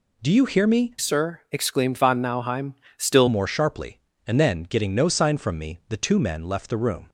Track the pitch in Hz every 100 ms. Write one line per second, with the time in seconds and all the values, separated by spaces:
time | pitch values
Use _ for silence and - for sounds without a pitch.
0 | _ _ 123 220 262 190 214 226 240 -
1 | - 147 160 165 _ 139 - 143 127 127
2 | 127 123 123 123 120 127 139 - - _
3 | - 135 123 107 98 - 151 - 62 -
4 | _ _ - 123 151 85 85 113 101 98
5 | 170 - 156 147 110 82 78 80 _ 110
6 | - 202 107 78 82 98 - 110 117 82
7 | 69